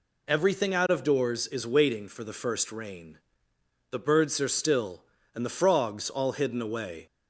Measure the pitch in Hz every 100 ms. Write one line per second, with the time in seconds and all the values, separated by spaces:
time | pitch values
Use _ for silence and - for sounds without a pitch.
0 | _ _ - 151 190 190 196 185 185 165
1 | 135 139 120 117 - 131 113 139 147 110
2 | 101 - 107 - 127 107 - 110 107 90
3 | 82 78 _ _ _ _ _ _ _ 123
4 | 135 156 151 - 135 - 156 135 104 87
5 | _ _ _ - 120 - 185 165 113 104
6 | - 135 135 135 135 120 110 113 101 82
7 | 82 _